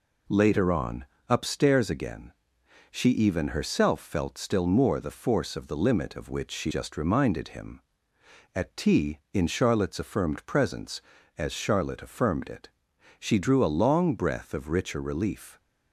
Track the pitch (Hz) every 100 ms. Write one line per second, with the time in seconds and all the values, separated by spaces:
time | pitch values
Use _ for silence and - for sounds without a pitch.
0 | _ _ _ 101 107 101 90 85 60 62
1 | - _ - 120 - - 143 135 110 73
2 | 62 57 60 _ _ _ _ - _ -
3 | 123 120 104 82 71 71 - - 208 92
4 | - 78 69 - - 101 87 101 127 69
5 | 71 - 131 104 73 - 67 73 110 104
6 | 67 - 57 67 67 - 82 71 62 -
7 | 78 117 135 76 57 58 53 60 _ _
8 | _ _ _ - _ 95 87 - 208 156
9 | 73 78 _ 104 85 - 123 117 92 -
10 | - 110 85 73 - 147 120 60 52 -
11 | _ - _ - 73 - - 101 73 64
12 | - - 120 71 - - - _ _ _
13 | - _ - 110 127 135 92 76 117 160
14 | 180 107 85 62 - 76 69 87 - 73
15 | 69 73 101 - - - _ _ _